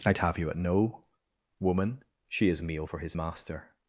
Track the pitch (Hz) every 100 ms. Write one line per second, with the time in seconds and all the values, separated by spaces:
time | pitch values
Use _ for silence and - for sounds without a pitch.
0 | 101 98 90 82 80 82 87 95 110 -
1 | _ _ _ _ _ _ 95 90 98 131
2 | _ _ _ - 101 80 82 78 78 80
3 | 82 85 82 - - 78 - _